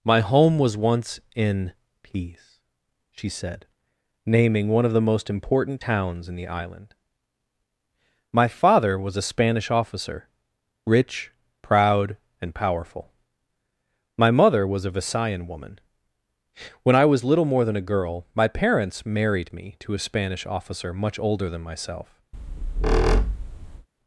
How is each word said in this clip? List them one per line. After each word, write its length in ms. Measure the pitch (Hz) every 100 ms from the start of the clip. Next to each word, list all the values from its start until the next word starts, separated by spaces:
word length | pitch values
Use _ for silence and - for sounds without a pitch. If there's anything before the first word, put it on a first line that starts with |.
"My 180 | 113 113
home 360 | 101 135 160 156
was 180 | 131
once 440 | 104 110 117 117 - _
in," 380 | - 107 98 92 - _ _
peace 480 | - 98 87 85 _ _ _ _ _ _ _
she 180 | - 101
said, 380 | - 90 - _ _ _ _ _ _
naming 420 | - 113 117 107 104
one 160 | 113
of 100 | 120
the 80 | 113
most 280 | 110 110 -
important 500 | 101 - 131 131 135
towns 520 | - 107 95 87 85
in 80 | 87
the 100 | 87
island. 480 | 85 87 87 101 _ _ _ _ _ _ _ _ _ _ _ _ _ _
"My 160 | 117 120
father 500 | - 175 214 107 95
was 200 | 98 98
a 40 |
Spanish 500 | - - 113 117 -
officer, 580 | 117 113 101 - - _ _ _ _ _ _
rich, 480 | - 117 127 - - _ _ _
proud 560 | - 104 104 101 98 101 _ _
and 140 | 90
powerful. 560 | - 101 85 80 - - _ _ _ _ _ _ _ _ _ _ -
My 140 | 113
mother 340 | 123 208 120
was 200 | 98 98
a 60 | 95
Visayan 560 | 92 - 117 113 92 87
woman. 340 | 80 55 - _ _ _ _ _ _ _ - - -
When 120 | 127
I 100 | 127
was 200 | 147 135
little 200 | 123 165
more 200 | 156 131
than 120 | 113 104
a 40 |
girl, 440 | 92 101 87 87 -
my 120 | - 110
parents 580 | - 214 202 95 -
married 480 | 110 107 107 98 85
me 220 | 85 92 -
to 120 | -
a 60 | 98
Spanish 480 | - - 95 92 90
officer 460 | 95 - 98 90
much 260 | 90 104 -
older 300 | 107 104 95
than 120 | 85
myself. 600 | 82 80 - 85 - _ _ - - - - - 50 50 - - - - - - - - _ _